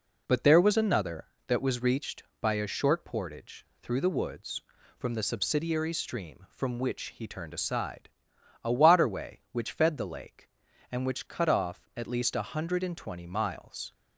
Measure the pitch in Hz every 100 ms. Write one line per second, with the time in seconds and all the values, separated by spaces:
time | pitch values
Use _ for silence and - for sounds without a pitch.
0 | _ _ - 123 143 160 196 208 220 120
1 | 90 85 - _ - 120 135 123 123 131
2 | - - - _ 110 107 104 - 139 170
3 | - 113 87 76 - - _ _ - 123
4 | 180 151 80 67 - - _ _ - _
5 | 123 113 104 110 - 147 165 160 160 170
6 | - 117 85 - 92 _ 127 120 127 -
7 | - - 110 - 82 82 - 123 87 52
8 | - _ _ _ _ _ 117 120 156 175
9 | 131 92 65 - _ 120 113 - 160 143
10 | 98 73 - - _ _ _ _ _ 127
11 | 127 131 - - 165 110 87 - _ -
12 | 113 123 123 113 110 151 165 180 180 170
13 | - 90 87 98 101 - - - - _
14 | _